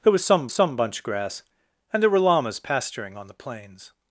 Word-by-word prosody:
There 215 - +7
was 185 -2 +1
some 185 -9 +3
some 175 -10 +1
bunch 115 -4 -3
grass, 100 -1 -6 0.5
and 220 0 0
there 220 - +6
were 195 - +4
llamas 160 - +2
pasturing 100 0 -5
on 100 -1 -14
the 105 - -20
plains. 100 -5 -16
120 Hz, 205 wpm, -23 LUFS, -, 0.5 s, There